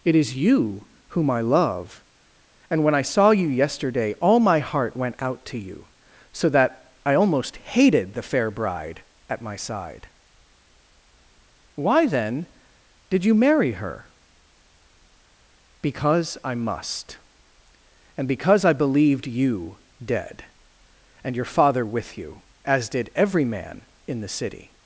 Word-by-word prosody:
It 165 -2 +3
is 150 -5 +3
you 130 - +2 0.2
whom 160 -5 0
I 120 -2 0
love, 115 - 0 0.7
and 160 -1 +1
when 150 -1 +4
I 140 - +2
saw 200 +9 +5
you 190 -6 +3
yesterday 130 -5 -1
all 210 +7 +6
my 185 -8 +5
heart 130 -4 -3
went 125 -2 -4
out 130 -2 -6
to 125 - -8
you, 95 -5 -13 0.4
so - - 0
that - - +1
I 140 - +3
almost 165 -8 +2
hated 260 +2 +3
the - - -7
fair - - -1
bride - - -7 0.3
at - - -6
my - - -9
side." - - -9 1.7
"Why, 320 0 +3
then, 125 - -3 0.6
did 190 0 +1
you 220 0 +5
marry 275 +8 +4
her?" - - -10 1.8
"Because 150 +3 0
I 130 -2 -4
must, 115 -2 -6 1.0
and 135 - -4
because 190 - +3
I 170 - +7
believed 145 -1 +2
you 120 -9 -2 0.3
dead, - - -5 0.8
and 130 -2 -5
your 125 0 -3
father 130 0 +3
with 115 +1 -7
you, - - -14 0.2
as 135 -5 +1
did 120 -2 -4
every 190 -7 +2
man 100 -8 -8 0.2
in 115 - -6
the 100 - -9
city. - - -8
140 Hz, 140 wpm, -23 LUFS, 120-170 Hz, 1.8 s, I